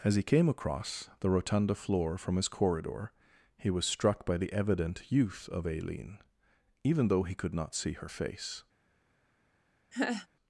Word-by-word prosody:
As 105 0 +4
he 100 - +3
came 155 - +6
across 75 - -4
the 95 - +1
rotunda 100 +2 +3
floor 90 -5 0
from 90 0 -2
his 95 +1 +3
corridor 90 -5 -1 0.4
he - - -2
was 90 -2 +1
struck 105 -2 +2
by 90 - +1
the 95 +1 -3
evident 95 -4 -1
youth 125 -8 +2
of 90 0 -4
Aileen, 80 +4 -6 0.7
even 140 -4 +4
though 95 -2 +4
he 95 0 -5
could 90 - -4
not 80 -2 -4
see - - -1
her - - -11
face. - - -6
95 Hz, 155 wpm, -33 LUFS, 90-105 Hz, 0.7 s, came